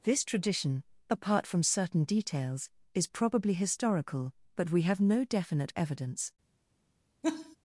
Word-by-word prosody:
This 245 +5 +3
tradition 175 - 0 0.3
(apart 210 -2 +2
from 180 - +1
certain 170 -2 +3
details) 145 -10 -2 0.2
is 180 -3 +3
probably 215 +2 +1
historical, 175 - 0 0.2
but 175 -3 -1
we 175 0 +5
have 195 +4 +2
no 210 +5 +5
definite 180 - -2
evidence. 140 -6 -3
180 Hz, 115 wpm, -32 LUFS, 150-205 Hz, 0.3 s, we